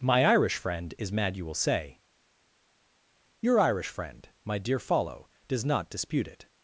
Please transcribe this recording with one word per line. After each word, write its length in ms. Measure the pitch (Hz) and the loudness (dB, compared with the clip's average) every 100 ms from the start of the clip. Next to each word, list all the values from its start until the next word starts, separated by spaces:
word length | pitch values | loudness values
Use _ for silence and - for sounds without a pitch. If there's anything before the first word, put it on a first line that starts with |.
My 220 | 127 127 | 4 4
Irish 320 | 156 220 107 - | 6 4 2 0
friend 380 | 92 85 87 - | -4 -4 -6 -6
is 140 | 98 | -4
mad 260 | 107 98 92 | 0 -2 -4
you 80 | |
will 160 | 80 76 | -6 -2
say. 380 | - 107 73 - _ _ _ _ _ _ _ _ _ _ _ _ _ _ | 0 0 -4 -18 _ _ _ _ _ _ _ _ _ _ _ _ _ _
Your 200 | 226 240 | 2 4
Irish 280 | 151 98 - | 4 2 -4
friend, 400 | - 80 58 - _ | -8 -10 -12 -20 _
my 140 | 107 104 | -6 -4
dear 220 | 104 127 | -2 -2
follow, 500 | - 165 85 - - _ - | 0 0 0 -8 -18 _ -6
does 160 | 127 127 | -4 0
not 240 | 127 82 | -2 -2
dispute 360 | - - 151 92 | -10 -4 -4 -4
it. 200 | - - _ | -10 -20 _